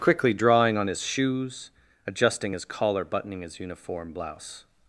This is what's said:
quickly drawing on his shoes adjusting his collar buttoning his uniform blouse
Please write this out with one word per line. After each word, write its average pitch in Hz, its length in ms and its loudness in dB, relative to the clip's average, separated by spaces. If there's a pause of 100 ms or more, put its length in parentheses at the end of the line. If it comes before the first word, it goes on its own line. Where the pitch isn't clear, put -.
quickly 160 320 4
drawing 113 460 6
on 101 80 -2
his 90 160 -4
shoes 131 640 -4 (380)
adjusting 104 460 0
his 90 120 -6
collar 101 400 0
buttoning 95 380 -6
his 85 180 -14
uniform 87 540 -10
blouse 78 500 -10 (240)